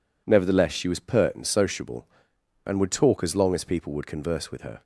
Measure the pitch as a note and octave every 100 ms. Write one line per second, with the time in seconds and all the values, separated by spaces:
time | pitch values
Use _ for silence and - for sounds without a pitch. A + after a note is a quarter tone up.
0 | _ _ - G#2+ F2+ F#2+ E2 - F2 F2
1 | - A#2 E2 - - G#2 F#2+ - B1 A#1+
2 | _ _ _ _ _ _ - G2 F#2+ -
3 | C#3+ - E2+ F#2+ F#2+ F2 - E2+ - D2
4 | C#2+ D#2 D2+ D#2+ - - B1 A1+